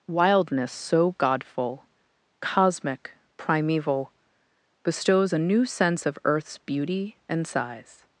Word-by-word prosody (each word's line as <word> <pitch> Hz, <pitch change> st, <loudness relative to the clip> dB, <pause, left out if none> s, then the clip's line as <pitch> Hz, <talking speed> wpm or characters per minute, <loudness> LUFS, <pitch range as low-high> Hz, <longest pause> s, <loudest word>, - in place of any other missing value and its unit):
Wildness 175 Hz, -7 st, +3 dB
so 170 Hz, +5 st, +2 dB
godful, 130 Hz, 0 st, -1 dB, 0.6 s
cosmic, 170 Hz, -8 st, +1 dB, 0.3 s
primeval, 155 Hz, -4 st, 0 dB, 0.7 s
bestows 190 Hz, +3 st, +3 dB
a 165 Hz, -, +1 dB
new 195 Hz, +9 st, +3 dB
sense 175 Hz, -, +1 dB
of 145 Hz, -, -3 dB
earth's 150 Hz, +1 st, 0 dB
beauty 185 Hz, +9 st, -4 dB
and 165 Hz, 0 st, -1 dB
size. 120 Hz, -6 st, -6 dB
165 Hz, 100 wpm, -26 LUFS, 140-185 Hz, 0.7 s, Wildness